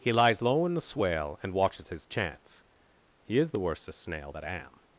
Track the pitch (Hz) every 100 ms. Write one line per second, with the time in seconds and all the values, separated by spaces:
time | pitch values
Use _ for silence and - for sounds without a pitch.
0 | 123 113 117 110 120 143 175 170 - 131
1 | 95 82 73 80 101 92 95 - - 82
2 | - - 90 67 - - _ _ _ _
3 | _ _ - 117 160 113 90 78 - -
4 | - 78 71 78 76 90 65 - _